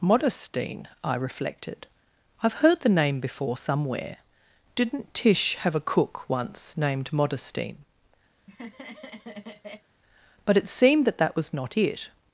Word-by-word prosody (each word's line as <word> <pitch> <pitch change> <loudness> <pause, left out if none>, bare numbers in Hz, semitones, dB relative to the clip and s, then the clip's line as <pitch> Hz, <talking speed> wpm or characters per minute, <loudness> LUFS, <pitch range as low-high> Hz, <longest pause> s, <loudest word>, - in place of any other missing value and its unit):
"Modestine?" 215 +7 0 0.2
I - - -1
reflected. - - -6 0.6
"I've 225 +6 +1
heard 335 +2 +7
the 255 - +2
name 150 -8 +3
before 130 -1 -5
somewhere. 140 -3 -3 0.6
Didn't 245 0 -3
Tish 215 -7 +4
have 175 -3 -1
a - - +1
cook - - -1
once - - -4
named 135 -3 -1
Modestine?" 145 -3 -3 2.6
But 205 -1 +5
it 200 0 +3
seemed 280 +3 +6
that 225 - 0
that 160 0 +1
was 160 0 -3
not 130 -6 -6
it. - - 0
160 Hz, 120 wpm, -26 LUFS, 140-230 Hz, 2.6 s, heard